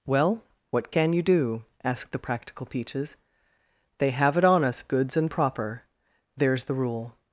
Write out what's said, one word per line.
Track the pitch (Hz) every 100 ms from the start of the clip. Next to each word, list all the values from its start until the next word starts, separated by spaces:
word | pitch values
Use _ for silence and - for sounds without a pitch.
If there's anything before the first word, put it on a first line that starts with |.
"Well, | - 135 165 226 _ _ _
what | 233 226
can | 170 160
you | 170
do?" | 175 180 123 113 - _
asked | 131 120 -
the | 127
practical | - 120 - - 123
Peaches. | 127 113 135 147 - _ _ _ _ _ _ _ _
"They | 139
have | 127 143 160
it |
on | 185 180
us | 135 -
goods | - 131 131 160
and | 160
proper. | - 139 - 110 117 _ _ _ _ _ -
There's | 135 131
the | -
rule." | 131 127 117 120 _ _